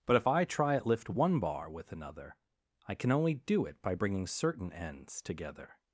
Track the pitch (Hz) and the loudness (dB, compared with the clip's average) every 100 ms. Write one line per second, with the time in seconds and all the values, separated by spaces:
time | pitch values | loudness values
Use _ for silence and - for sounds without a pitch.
0 | - 120 127 156 175 - 147 139 117 113 | 4 4 6 2 2 0 2 2 2 0
1 | - 95 170 165 85 73 78 80 - 82 | 0 0 2 2 0 -2 -6 -10 -12 -12
2 | 73 73 69 - _ _ _ _ - 98 | -10 -12 -14 -16 _ _ _ _ -8 -2
3 | 123 139 165 147 - 208 87 - 98 90 | 2 4 2 0 0 2 2 -2 -2 0
4 | 101 98 92 - 160 160 90 80 82 69 | 2 0 -2 0 -2 -2 -8 -6 -8 -8
5 | - - - 85 78 71 69 - _ | -14 -12 -8 -6 -6 -10 -16 -18 _